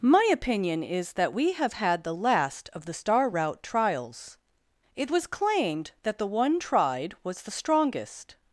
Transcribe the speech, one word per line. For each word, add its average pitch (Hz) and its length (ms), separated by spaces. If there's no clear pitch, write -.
My 359 280
opinion 196 500
is 175 320
that 175 220
we 302 180
have 320 220
had 175 320
the 165 100
last 185 540
of 156 160
the 170 80
Star 240 360
Route 160 320
trials. 156 760
It 262 160
was 339 160
claimed 233 640
that 214 160
the 208 80
one 254 340
tried 151 640
was 180 160
the - 100
strongest. - 880